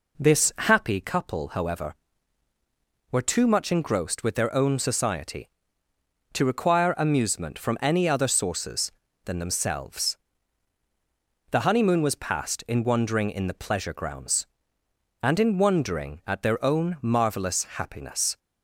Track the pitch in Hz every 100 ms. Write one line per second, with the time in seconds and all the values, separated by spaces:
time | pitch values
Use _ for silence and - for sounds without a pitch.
0 | _ - 143 151 - - - 220 - 98
1 | - 180 - 85 73 92 85 85 76 -
2 | _ _ _ _ _ _ _ _ _ _
3 | _ 127 - - 247 208 - 175 151 101
4 | 80 - 117 113 113 135 139 135 - -
5 | 117 85 73 80 - _ _ _ _ _
6 | _ _ _ - 131 127 175 170 175 160
7 | 156 143 110 - 82 - - 113 135 175
8 | 175 139 131 - 95 82 - 58 - _
9 | _ _ - 90 87 - 101 73 65 -
10 | - - _ _ _ _ _ _ _ _
11 | _ _ _ _ _ 123 160 226 202 175
12 | 147 - - 80 - - - 120 117 117
13 | 113 113 104 95 92 - - 101 87 -
14 | 78 69 65 - - _ _ _ _ _
15 | _ _ 120 165 226 185 202 185 120 80
16 | 71 76 - 98 110 113 131 156 175 160
17 | 117 120 113 98 92 - - - - -
18 | 69 - - - _ _